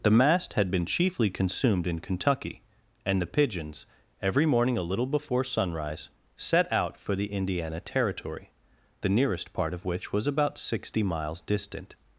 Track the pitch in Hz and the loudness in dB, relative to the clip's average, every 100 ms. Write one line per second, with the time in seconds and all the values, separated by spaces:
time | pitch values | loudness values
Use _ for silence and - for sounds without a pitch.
0 | 107 110 135 175 - - 95 90 87 - | 6 6 6 4 0 0 2 2 0 0
1 | 180 - 107 - 95 - 123 95 87 85 | 0 2 0 2 -2 2 2 2 0 -4
2 | - 90 - 139 80 - _ _ _ _ | -2 0 2 0 -4 -10 _ _ _ _
3 | - 98 90 - 139 95 76 78 - _ | -2 0 0 2 0 0 -6 -10 -16 _
4 | _ _ 95 107 160 120 123 117 85 101 | _ _ 0 2 4 4 2 0 0 -2
5 | 131 147 - 127 131 - 92 82 76 78 | 0 -2 0 -2 0 -2 -2 -2 -4 -6
6 | - _ _ - - 165 180 110 90 - | -10 _ _ -10 0 0 2 0 -2 -6
7 | - 98 101 101 95 90 82 80 - 131 | -4 -2 -2 -2 -2 -2 -4 -6 -4 0
8 | 113 90 82 80 - _ _ _ _ _ | 0 -2 -8 -10 -14 _ _ _ _ _
9 | 95 104 135 87 - - 80 87 95 87 | 0 2 2 -2 -6 -4 -2 -2 -4 -4
10 | - 104 127 143 147 - - 113 - 113 | -2 -2 -2 -2 -2 -2 -4 -4 -4 -2
11 | 101 82 78 82 - 104 - 82 90 - | 0 -2 -4 -6 -2 -2 -2 -8 -12 -20
12 | _ | _